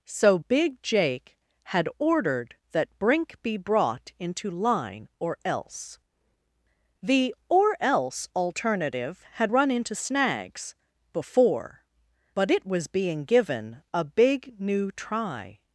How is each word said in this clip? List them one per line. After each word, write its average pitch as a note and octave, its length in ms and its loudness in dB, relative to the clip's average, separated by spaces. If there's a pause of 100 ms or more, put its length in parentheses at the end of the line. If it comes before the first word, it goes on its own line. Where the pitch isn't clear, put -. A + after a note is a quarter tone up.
So G3 340 4
Big C4+ 460 0
Jake D#3 540 0 (280)
had E3+ 240 0 (100)
ordered F#3+ 560 0 (180)
that D#3+ 160 0 (100)
Brink D4 440 0
be A3 140 -4
brought F#3 640 -2
into F3+ 320 -6
line E3+ 580 -4 (100)
or E3+ 260 -4
else. - 540 -6 (1040)
The B3+ 320 2 (140)
or G4+ 320 4
else A#3+ 540 -2
alternative F3 920 -4 (100)
had A3 180 0
run C4+ 200 2
into A#3+ 240 -2
snags, G3 800 -4 (380)
before, E3+ 720 0 (500)
but G3 160 0
it F4+ 160 2
was F3+ 200 -2
being E3+ 380 -4
given C3 580 0 (100)
a E3+ 120 0
big B3+ 540 2
new G3 340 -2
try. C3 680 -8 (140)